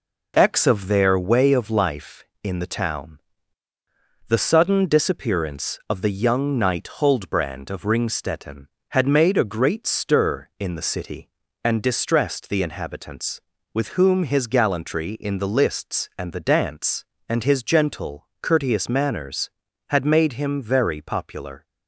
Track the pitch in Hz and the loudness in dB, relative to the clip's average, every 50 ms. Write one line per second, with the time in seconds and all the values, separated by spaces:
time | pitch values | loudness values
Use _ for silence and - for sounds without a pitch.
0 | _ _ _ _ _ _ - 147 180 214 - - - 143 117 104 98 92 101 101 | _ _ _ _ _ _ 4 4 4 4 2 2 2 2 2 2 2 0 2 4
1 | 98 95 95 92 90 90 117 123 135 139 139 127 110 110 110 107 95 85 73 73 | 4 4 4 2 2 2 2 4 4 4 4 2 0 0 0 2 2 0 -2 -6
2 | - - - - - _ _ _ - 98 90 87 87 - - - 98 82 78 71 | -12 -16 -20 -20 -20 _ _ _ -6 -4 -2 -2 -4 -6 -4 -4 -4 -4 -4 -6
3 | 71 82 78 73 _ _ _ _ _ _ _ _ _ _ _ _ _ _ _ _ | -8 -12 -20 -20 _ _ _ _ _ _ _ _ _ _ _ _ _ _ _ _
4 | _ _ _ _ - - 113 110 - - - 160 170 175 196 196 190 151 151 151 | _ _ _ _ -2 -2 -2 0 2 4 4 4 4 4 2 2 2 4 2 2
5 | - - 175 - - 123 95 85 80 76 71 71 - - - - _ _ 107 95 | 2 2 -4 -2 -2 0 0 0 0 -2 -6 -8 -8 -10 -10 -12 _ _ -4 0
6 | 95 107 98 98 107 117 120 131 139 143 143 123 104 92 90 87 - - - - | 0 -2 0 0 0 2 2 2 0 0 0 2 2 2 0 -2 -6 -10 -4 0
7 | 147 143 139 117 95 _ - 87 76 69 67 65 69 - 98 90 - 104 110 117 | 2 4 4 2 0 _ -2 -2 -2 -2 -6 -12 -8 -8 -8 -6 -2 0 0 2
8 | 120 113 - - - 101 82 - - 80 71 71 69 _ _ _ _ _ - 135 | 0 -2 -4 -4 -4 -6 -6 -6 -8 -14 -14 -14 -18 _ _ _ _ _ 0 0
9 | 127 135 143 147 160 180 202 180 123 101 110 110 123 147 208 220 _ - - - | 2 4 4 4 4 4 4 2 0 0 0 0 0 0 0 -2 _ -6 -4 -4
10 | - - 151 135 101 82 71 67 67 _ _ _ 101 90 87 80 78 - - 92 | 0 2 2 4 4 2 0 -4 -10 _ _ _ -6 -4 -4 -4 -4 -4 -4 -6
11 | - - 76 73 - _ _ _ _ _ _ _ - 117 113 110 101 127 120 - | -6 -6 -10 -12 -12 _ _ _ _ _ _ _ -2 0 0 2 0 0 -2 -2
12 | - - 165 151 113 87 - - - _ 104 98 90 82 - 90 87 80 - 80 | -2 0 2 0 0 -2 -6 -12 -6 _ -2 -2 -2 -2 -4 -8 -8 -8 -8 -12
13 | - 80 71 69 - - - - _ _ _ _ _ _ _ 113 110 - - - | -12 -12 -12 -10 -8 -10 -10 -12 _ _ _ _ _ _ _ -4 -4 -2 2 2
14 | 185 190 185 185 175 120 143 139 123 113 123 123 113 101 92 85 78 - - 82 | 4 4 4 2 0 0 0 0 0 2 2 2 2 2 0 -4 -6 -4 -6 -4
15 | 80 90 110 - - 104 101 92 98 98 107 127 143 - - - - _ - - | -4 -4 -8 -6 -4 -4 -2 -2 -2 0 2 2 2 2 0 -6 -10 _ -8 -8
16 | - - _ - 90 87 82 90 - - 147 165 113 78 73 76 - - - - | -8 -8 _ -8 -8 -6 -6 -4 0 2 2 2 0 -2 -6 -6 -6 -6 -6 -6
17 | _ _ _ _ _ - 117 120 113 135 143 131 - - 165 156 151 147 - - | _ _ _ _ _ -4 -4 -2 2 2 0 0 0 2 2 2 2 2 -4 -6
18 | 90 76 73 73 _ _ _ _ - - 165 156 139 131 113 95 - - 120 135 | -8 -8 -8 -10 _ _ _ _ -2 0 0 0 2 0 0 0 0 -2 -2 0
19 | 147 143 117 80 69 67 69 - - - _ _ _ _ _ _ _ _ - 139 | 0 -2 -4 -6 -8 -8 -8 -8 -10 -10 _ _ _ _ _ _ _ _ -2 0
20 | 131 147 156 160 160 151 117 117 147 139 143 143 120 107 127 131 117 87 78 76 | 2 2 2 2 2 2 -2 -4 -4 -4 -4 -4 -2 0 0 2 2 0 -2 -4
21 | - - 110 92 - - - 76 69 69 67 69 _ _ _ _ _ | -6 -6 -6 -6 -6 -8 -12 -12 -10 -10 -14 -14 _ _ _ _ _